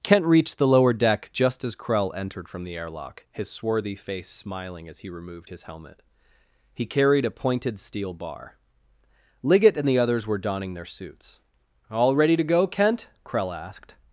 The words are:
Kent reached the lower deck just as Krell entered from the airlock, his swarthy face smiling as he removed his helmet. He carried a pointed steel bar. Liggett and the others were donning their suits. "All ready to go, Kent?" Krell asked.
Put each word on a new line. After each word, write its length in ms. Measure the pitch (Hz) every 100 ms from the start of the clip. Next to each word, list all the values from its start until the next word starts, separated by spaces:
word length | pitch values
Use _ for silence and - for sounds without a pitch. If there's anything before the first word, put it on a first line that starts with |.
Kent 220 | - 202
reached 320 | 165 165 160 -
the 100 | 139
lower 260 | 131 127
deck 360 | 113 113 104 -
just 320 | - 127 -
as 100 | 123
Krell 400 | - - 107 98
entered 320 | 92 98 98 85
from 160 | 90
the 140 | 90 85
airlock, 480 | 82 80 69 - _
his 180 | - 101
swarthy 460 | - 113 110 101 98
face 320 | - 95 90
smiling 600 | - 101 92 92 87 82
as 120 | 76
he 80 | 98
removed 420 | 87 87 85 -
his 140 | 87
helmet. 400 | - 82 76 78 _ _ _ _ _ _ _
He 100 | -
carried 400 | 120 143 139 143
a 60 | 120
pointed 480 | - 131 127 127 104
steel 340 | - 104 98
bar. 460 | 85 85 76 - _ _ _ _ _ _ _ _ _
Liggett 340 | 131 190 208 151
and 120 | 143
the 100 | 127
others 280 | 120 117 107
were 120 | 101
donning 360 | 101 98 95
their 100 | 87
suits. 540 | 85 - 90 - - - _ _ _ _ _
"All 240 | 113 123 139
ready 200 | 156 165
to 60 |
go, 240 | 156 170 185
Kent?" 420 | - 208 233 - _
Krell 320 | - 113 92 85
asked. 380 | 85 - - - _